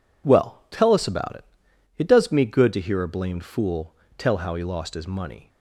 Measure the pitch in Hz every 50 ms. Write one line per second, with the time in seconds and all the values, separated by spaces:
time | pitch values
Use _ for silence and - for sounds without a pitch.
0 | _ _ _ _ _ 143 127 - - - - _ _ _ - - 220 226 220 180
1 | - - 92 - - 50 50 - _ _ _ _ _ _ _ _ _ _ _ -
2 | 151 - 247 240 233 - 156 143 135 107 - 135 127 120 98 101 80 95 101 92
3 | 90 82 78 92 92 92 87 85 82 - - 123 110 92 85 80 80 - _ _
4 | _ _ _ - - 131 107 90 87 87 85 85 87 87 92 85 82 - - 82
5 | 78 95 95 95 92 76 55 55 _ _ _ _